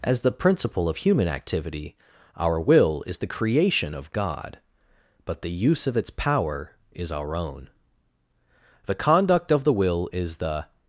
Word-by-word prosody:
As 125 -1 +1
the 130 - +3
principle 180 - +1
of 80 - -3
human 200 - +3
activity 75 -1 -5 0.4
our 85 -1 0
will 80 -1 +5
is - - -6
the - - -5
creation 125 - +1
of 70 +2 -11
God, - - -5 0.7
but - - -7
the 85 - -6
use 135 - +1
of 125 -3 0
its 110 - -1
power 80 - -2 0.2
is 85 -1 -7
our 75 +2 -5
own. 75 -5 -7 1.2
The 100 - -1
conduct 175 - +3
of 145 -2 +4
the 150 -2 +4
will 90 -4 0
is 85 -2 -4
the 75 -1 -5
90 Hz, 160 wpm, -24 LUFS, -, 1.2 s, will